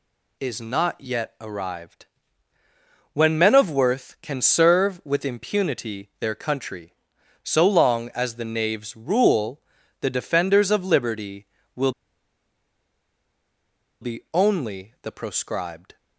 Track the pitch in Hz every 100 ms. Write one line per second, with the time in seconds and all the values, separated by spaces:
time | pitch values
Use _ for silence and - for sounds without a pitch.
0 | _ _ _ _ 131 113 113 131 175 -
1 | 131 120 113 _ 110 101 92 87 85 _
2 | - _ _ _ _ _ _ _ _ _
3 | _ 143 156 160 180 269 196 139 127 131
4 | - - - 135 - - 165 180 196 180
5 | - 139 139 120 - 202 180 123 110 98
6 | 101 _ 113 107 - 143 - 90 80 _
7 | _ _ _ _ - 156 180 190 135 117
8 | 120 123 123 113 113 113 110 110 107 110
9 | 117 226 226 113 107 143 _ _ _ _
10 | 135 127 - 165 190 202 190 208 185 156
11 | 120 107 101 98 _ _ _ - 131 -
12 | _ _ _ _ _ _ _ _ _ _
13 | _ _ _ _ _ _ _ _ _ _
14 | 120 117 _ 170 202 196 117 98 101 _
15 | 110 - 110 - - 104 87 82 90 -
16 | _